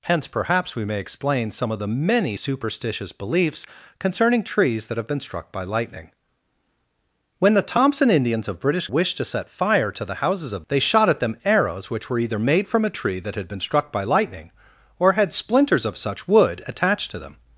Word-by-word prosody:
Hence 170 -5 0
perhaps 180 +1 -1
we 115 - -4
may 105 0 -4
explain 120 +3 -3
some 120 +1 -3
of 110 - -4
the 105 - -5
many 155 - 0
superstitious 110 - -4
beliefs 155 - -1 0.3
concerning 230 +5 +2
trees 115 - 0
that 115 - -6
have 115 -1 -4
been 145 -2 -3
struck 130 - -8
by 95 -2 -7
lightning. 110 +4 -5 1.3
When 200 +3 +5
the 200 - +4
Thompson 275 0 +4
Indians 120 - +1
of 90 -3 -6
British 160 +6 0
Wished 180 +6 0
to - - -2
set - - -3
fire - - +1
to - - -7
the - - -7
houses 175 - -2
of 95 -5 -7
they 140 - +1
shot 220 +9 +5
at - - +1
them 115 -2 -2
arrows 145 - +1
which 110 -1 -6
were 125 - -2
either 115 -2 -2
made 155 - +2
from 225 -1 +1
a 215 - 0
tree 95 - -4
that 105 +2 -8
had 100 -4 -6
been 100 0 -9
struck 145 +9 0
by 100 -2 -3
lightning - - 0 0.5
or 190 +2 +5
had 210 -2 +1
splinters 270 +5 +3
of - - -4
such - - -4
wood - - +5
attached - - 0
to - - -8
them. - - -15
135 Hz, 205 wpm, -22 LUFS, -, 1.3 s, When